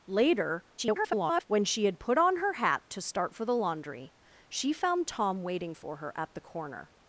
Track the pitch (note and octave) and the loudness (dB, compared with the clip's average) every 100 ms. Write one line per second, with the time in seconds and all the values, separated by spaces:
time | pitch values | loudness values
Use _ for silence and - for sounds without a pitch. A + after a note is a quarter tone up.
0 | - G3 D4 B3+ D#3 E3 _ - A#3 - | 0 2 4 4 0 -4 _ -4 -2 0
1 | G#4+ A3 E3 E4+ - G#3 G3+ A3+ G3+ F#3 | 2 2 2 0 2 2 2 2 0 0
2 | - C4+ E4+ F4 G4 D#4 G3+ C#3 _ - | 0 4 4 4 -2 2 2 2 _ -6
3 | - - F3 - A3+ A#3+ F#3+ D#3 D3 B2 | -4 -2 -2 -2 -2 0 0 -2 -8 -12
4 | C3+ _ _ - _ - C4 D#4 F#4 F4+ | -14 _ _ -20 _ -4 -2 0 0 0
5 | E4 - G3+ F#3+ F3+ F3+ E3+ D#3+ - D3+ | -2 -2 -2 0 -4 -4 -4 -8 -10 -8
6 | D3+ - D#3+ - - E3 D3 A2 - _ | -8 -6 -8 -8 -10 -10 -8 -10 -16 _